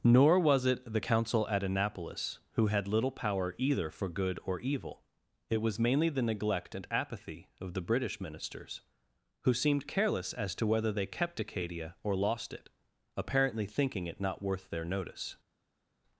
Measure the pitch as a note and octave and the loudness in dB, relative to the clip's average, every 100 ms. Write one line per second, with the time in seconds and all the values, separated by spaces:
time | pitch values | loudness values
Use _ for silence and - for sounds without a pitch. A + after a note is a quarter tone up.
0 | A#2+ B2 C#3+ F#3 D#3+ C3+ B2+ B2+ - G#2+ | 10 8 8 6 6 4 2 0 -2 -2
1 | - A2+ A#2 A2+ G#2+ G2+ F#2+ F#2+ F2+ - | 2 0 2 0 2 0 0 0 0 -2
2 | E2 D#2 - - _ - G#2+ G#2 G2 G#2+ | -8 -6 -8 -10 _ 0 2 2 2 0
3 | B2+ C3+ A2 G2 F#2 - C3+ A#2+ D#2+ - | 0 -2 -2 -2 -2 -2 0 0 -2 -4
4 | F#2+ E2+ F#2+ F2+ - F2+ A#2+ C#3 E2 - | -4 0 -2 -2 -4 -4 -2 -4 -6 -12
5 | _ _ _ _ _ A2+ A2+ G2 A#2+ C#3 | _ _ _ _ _ 0 0 2 2 4
6 | E3 C3+ A#2 G#2 G#2+ F#2 - F#2+ - A#2 | 2 2 0 0 0 0 -2 -10 -4 -4
7 | C#3+ G#2+ - D#2+ - _ F#2+ F#2 F2 B2 | -4 -8 -10 -12 -14 _ -6 -6 0 -2
8 | A#2+ - F2 D#2 - - - - _ _ | -2 -6 -10 -8 -10 -12 -12 -16 _ _
9 | _ _ _ _ C3 A#2+ D3+ C#3+ - - | _ _ _ _ 0 2 0 0 -2 -2
10 | G#3 G#2 - - G2+ - G#2+ A2 A2 G2+ | 0 -2 -4 -6 -6 -2 0 2 0 -2
11 | G2 - F3 - G#2+ G2 F2 E2+ D#2+ - | -4 -4 -6 -4 -6 -6 -6 -6 -10 -6
12 | G#2 F#2+ G2+ A#2 - - - _ _ _ | -4 0 0 -2 -6 -12 -14 _ _ _
13 | _ - - C3+ C3+ A2 G2 - C#3 G2+ | _ -8 -2 0 0 0 -2 0 0 -2
14 | F2 - F#2+ - G2 F#2+ - E2 E2 G2 | -6 -2 -4 -2 -2 -4 -4 -6 -2 -4
15 | E2+ - - - _ _ _ _ _ _ | -4 -10 -12 -12 _ _ _ _ _ _
16 | _ | _